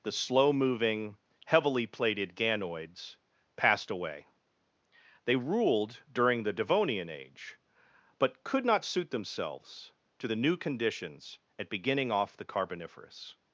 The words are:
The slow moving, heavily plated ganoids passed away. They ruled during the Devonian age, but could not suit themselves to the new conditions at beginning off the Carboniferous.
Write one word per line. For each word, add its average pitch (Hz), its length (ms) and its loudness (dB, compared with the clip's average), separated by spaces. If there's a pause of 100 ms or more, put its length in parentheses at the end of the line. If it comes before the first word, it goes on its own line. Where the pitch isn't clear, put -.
The 110 80 -2
slow 135 400 4
moving, 113 640 0 (280)
heavily 143 400 4
plated 104 500 -2
ganoids 90 800 -4 (380)
passed 107 360 2
away. 80 340 -6 (1000)
They 123 100 4
ruled 127 680 2 (100)
during 123 300 4
the 104 120 -2
Devonian 120 560 0
age, 69 480 -14 (600)
but - 280 0
could 262 200 0
not 220 200 4
suit 175 260 -4
themselves 87 800 -6 (280)
to 113 100 -6
the 110 80 0
new 139 200 2
conditions 110 840 -6 (180)
at 101 120 -8
beginning 127 420 -2
off 101 240 0
the - 80 -14
Carboniferous. - 920 -6 (180)